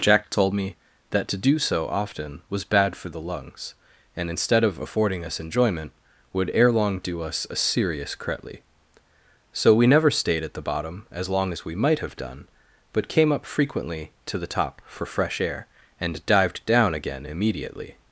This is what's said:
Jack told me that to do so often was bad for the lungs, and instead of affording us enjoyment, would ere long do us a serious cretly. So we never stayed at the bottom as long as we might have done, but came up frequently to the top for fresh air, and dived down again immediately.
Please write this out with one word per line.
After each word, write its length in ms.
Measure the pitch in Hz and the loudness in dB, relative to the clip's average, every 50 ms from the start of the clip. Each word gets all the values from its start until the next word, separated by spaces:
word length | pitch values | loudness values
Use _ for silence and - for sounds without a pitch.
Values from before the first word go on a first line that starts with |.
Jack 300 | - 104 104 107 - _ | 6 6 4 4 2 _
told 240 | - 107 98 98 98 | 0 2 2 2 2
me 220 | 101 98 95 - _ _ _ _ _ _ _ | -2 -4 -4 -8 _ _ _ _ _ _ _
that 160 | - 101 95 - | -2 -2 -2 -2
to 100 | - 95 | -6 0
do 200 | 107 135 151 151 | 2 2 2 2
so 300 | - - 95 82 80 - | 0 0 0 -2 -2 -2
often 540 | 80 98 107 104 - - 76 73 73 80 _ _ | -2 -4 -4 -4 -6 -8 -8 -8 -10 -14 _ _
was 160 | 98 101 - | -6 -6 -2
bad 300 | _ - 101 98 98 92 | _ 4 4 4 2 -2
for 140 | - - 90 | -6 -10 -10
the 120 | 78 82 | -8 -8
lungs, 540 | 78 87 87 76 64 - - - - - - _ _ _ _ _ _ _ _ | -6 -6 -6 -6 -8 -12 -14 -14 -14 -14 -14 _ _ _ _ _ _ _ _
and 140 | 85 87 85 | -6 -4 -2
instead 320 | 82 - - - 120 113 | -2 -2 2 4 4 4
of 160 | 113 104 87 76 | 4 2 0 -2
affording 460 | 67 - - 110 110 101 95 87 82 | -10 -4 0 0 0 0 0 -4 -6
us 160 | 80 - - | -8 -8 -8
enjoyment, 500 | 85 80 95 123 123 113 90 80 78 73 _ _ _ _ _ _ _ _ | -8 -4 0 2 2 2 2 -2 -6 -8 _ _ _ _ _ _ _ _
would 200 | - 95 95 - - | -2 -2 -2 0 2
ere 160 | 110 120 123 | 4 4 4
long 300 | 117 113 107 101 98 90 | 4 2 0 0 -2 -4
do 200 | - 92 87 82 | -4 -6 -6 -4
us 260 | 82 78 - - - - | -6 -4 -4 -6 -6 -6
a 60 | - | -4
serious 580 | - - - - 120 104 90 78 73 71 - - | -2 -2 0 0 0 0 0 -2 -4 -6 -8 -10
cretly. 460 | - - - 82 - - - - - _ _ _ _ _ _ _ _ _ _ _ _ _ _ _ _ _ _ | -8 -6 -6 -6 -6 -8 -14 -16 -16 _ _ _ _ _ _ _ _ _ _ _ _ _ _ _ _ _ _
So 220 | _ - - 117 107 | _ 4 6 6 8
we 120 | 113 120 123 | 8 8 6
never 220 | 139 156 160 151 | 6 6 6 4
stayed 340 | - - - 90 82 80 80 | 2 2 0 0 0 0 -2
at 100 | 76 _ | -6 _
the 80 | - | -8
bottom 440 | 73 78 73 76 76 80 85 98 - _ | -6 -4 -4 -4 -4 -6 -8 -12 -14 _
as 180 | - - 95 90 | -8 -8 -4 -2
long 240 | 95 95 95 92 | 0 0 0 0
as 120 | 87 - - | -4 -6 -6
we 100 | 87 80 | -6 -2
might 240 | 92 117 151 160 - | 0 2 2 2 0
have 180 | - 76 - | -2 -10 -8
done, 300 | - 65 64 64 71 - _ _ _ _ _ _ _ _ _ | -10 -10 -10 -10 -14 -18 _ _ _ _ _ _ _ _ _
but 160 | - 107 104 - | -4 -4 -4 2
came 240 | - 156 160 151 | 2 4 4 4
up 120 | 147 - - | 2 0 -4
frequently 680 | - - - 143 139 - 104 64 76 82 80 76 - _ _ _ | -4 0 0 0 0 -2 -6 -6 -4 -6 -8 -8 -12 _ _ _
to 120 | - - 92 | -6 -6 -6
the 80 | 85 | -6
top 340 | - - 98 80 71 - - - | -2 -2 -2 -2 -2 -4 -14 -20
for 180 | - - - 85 | -20 -8 -8 -8
fresh 360 | - - - 92 82 - - | -4 -2 -2 -2 -2 -2 -2
air, 260 | 92 85 71 - - _ _ _ _ _ _ _ | -2 -2 -2 -6 -10 _ _ _ _ _ _ _
and 240 | 87 87 82 - _ | -4 -4 -4 -6 _
dived 380 | - 107 98 95 90 - - _ | 4 4 4 4 2 -2 -6 _
down 300 | - 113 120 113 92 78 | 2 4 4 4 2 0
again 320 | 78 - 71 67 67 69 | -2 -4 -6 -8 -6 -8
immediately. 720 | 69 76 85 104 110 95 78 65 - - - - - - _ _ _ | -8 -4 0 0 0 0 -2 -6 -8 -10 -12 -12 -12 -14 _ _ _